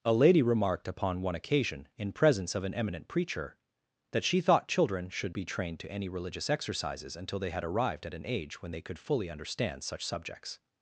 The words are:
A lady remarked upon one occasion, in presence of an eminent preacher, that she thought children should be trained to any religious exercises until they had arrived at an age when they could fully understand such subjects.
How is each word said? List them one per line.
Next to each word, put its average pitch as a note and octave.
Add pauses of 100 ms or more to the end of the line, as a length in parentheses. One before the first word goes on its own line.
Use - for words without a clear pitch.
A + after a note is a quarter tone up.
A A#2
lady D3+
remarked G#2+
upon F#2
one F#2
occasion, E2
in G2+
presence G2+
of F#2+
an F#2+
eminent F2+
preacher, F2+ (540)
that A2+
she F#3
thought -
children G2
should -
be G2
trained E2+
to -
any G2
religious F2
exercises D#2
until F#2+
they F#2+
had E2+
arrived F2+
at E2
an E2
age F2
when E2+
they E2
could E2+
fully A2
understand D#2+
such -
subjects. - (220)